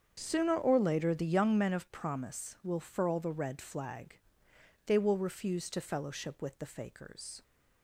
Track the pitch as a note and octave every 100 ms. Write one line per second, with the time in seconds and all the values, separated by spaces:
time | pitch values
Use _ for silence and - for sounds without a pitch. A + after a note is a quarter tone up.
0 | _ - - D#4+ E4 E4 - C4 F#3+ D#3
1 | E3 D#3+ E3 F#3 G#3+ G#3+ G3+ F3+ - -
2 | D#3+ C#3 B2 - - - F#3 E3+ - -
3 | F3+ E3 E3 D#3 C#3 D3+ - D3+ C3+ B2
4 | - - _ _ _ - - _ - G#3+
5 | G#3 G3 F#3 - G3 F3 - F#3 - D3+
6 | C#3+ C#3 - - D3+ - D3 - B2 -
7 | - - - - _ _ _ _